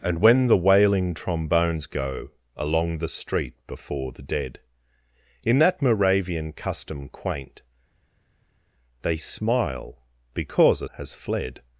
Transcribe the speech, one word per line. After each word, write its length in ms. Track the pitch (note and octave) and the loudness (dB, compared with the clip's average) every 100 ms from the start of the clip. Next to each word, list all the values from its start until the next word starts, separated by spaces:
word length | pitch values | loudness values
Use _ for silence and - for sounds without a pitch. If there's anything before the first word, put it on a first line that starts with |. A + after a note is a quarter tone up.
And 180 | F2+ E2+ | -2 4
when 260 | G#2+ C3 B2+ | 6 6 4
the 100 | G2+ | 4
wailing 560 | F2+ G2 G#2 G2 F2+ | 6 6 6 4 0
trombones 760 | E2+ - E2+ D#2 E2+ E2+ D#2+ C#2+ | -2 -2 -2 2 2 2 -2 -4
go 420 | D2 C2+ C2 A#1 _ _ - | -6 -4 -6 -10 _ _ -6
Along 400 | D2+ D#2+ E2+ D#2+ | 0 0 0 -2
the 100 | D#2+ | -4
street 480 | - - F#2 C2 _ - | -6 -4 -4 -4 _ -14
before 440 | C#2 - C#2+ C2 | -14 -6 -6 -6
the 120 | B1+ | -8
dead 360 | C2+ D2+ C2 - _ _ _ _ _ _ _ _ | -6 -4 -4 -10 _ _ _ _ _ _ _ _
In 160 | A2 C3 | 0 4
that 220 | D#3+ - | 2 2
Moravian 720 | C3+ G#2+ F#2+ G2 F#2 E2 D#2 | 0 4 4 2 0 -4 -4
custom 540 | - G2+ E2+ - D2 C#2 | -6 -6 -6 -8 -8 -10
quaint, 520 | - F#2+ D2 C2 - _ _ _ _ _ _ _ _ _ _ _ _ _ _ | -8 -6 -6 -8 -18 _ _ _ _ _ _ _ _ _ _ _ _ _ _
They 160 | E2+ D#2+ | -4 -4
smile 800 | - - A2 B2 F2 B1+ A1+ - _ _ _ | -6 -4 0 0 0 -4 -10 -18 _ _ _
because 480 | - D#2 - D#3 D2 | -8 -4 4 4 4
a 60 | C#2 | -4
has 180 | - C#2+ | -8 -12
fled. 500 | - - G#2+ C2 - _ | -10 -6 -4 -4 -10 _